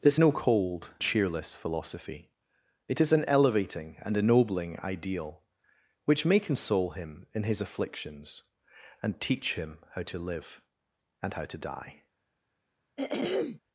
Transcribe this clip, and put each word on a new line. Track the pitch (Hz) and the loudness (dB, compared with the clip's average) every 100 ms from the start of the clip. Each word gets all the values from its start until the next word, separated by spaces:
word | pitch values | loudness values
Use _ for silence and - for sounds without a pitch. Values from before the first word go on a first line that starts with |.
This | 147 143 | 8 8
no | 160 | 6
cold | 143 - 110 92 87 - - | 4 2 2 2 -4 -12 -4
cheerless | - 110 95 82 - | 0 2 0 -2 -4
philosophy; | - 85 80 - 92 - 76 - _ _ _ _ _ - | -6 -4 -4 -6 -10 -10 -14 -16 _ _ _ _ _ -6
it | - | 2
is | 156 | 4
an | 156 | 4
elevating | - 143 135 107 95 85 78 - | 4 4 6 4 0 -6 -10 -12
and | 98 104 | -4 0
ennobling | 107 120 117 90 85 - | 6 6 4 0 -6 -8
ideal | 92 95 95 90 78 80 _ _ _ _ _ _ | -8 -6 -6 -6 -6 -14 _ _ _ _ _ _
which | - 147 | 0 2
may | 165 202 | 4 2
console | 208 139 - 98 90 | 2 0 2 2 0
him | 82 82 76 - | -6 -10 -14 -8
in | 110 | -4
his | 107 107 | 0 0
afflictions | 101 - 98 - - 73 73 - _ _ _ - - _ | -2 -4 -6 -6 -12 -12 -14 -14 _ _ _ -20 -20 _
and | 107 95 | -6 -4
teach | - 131 - | -2 -2 -2
him | - 78 80 - | -4 -8 -12 -12
how | - | -8
to | 85 87 | -6 -6
live | 87 85 - - _ _ _ _ _ _ | -6 -8 -10 -20 _ _ _ _ _ _
and | 95 | -8
how | - | -6
to | 76 80 | -8 -8
die. | 78 67 - - _ _ _ _ _ _ _ _ _ - 277 - 349 370 294 - _ | -10 -10 -14 -20 _ _ _ _ _ _ _ _ _ -10 -6 -4 -2 -2 -4 -8 _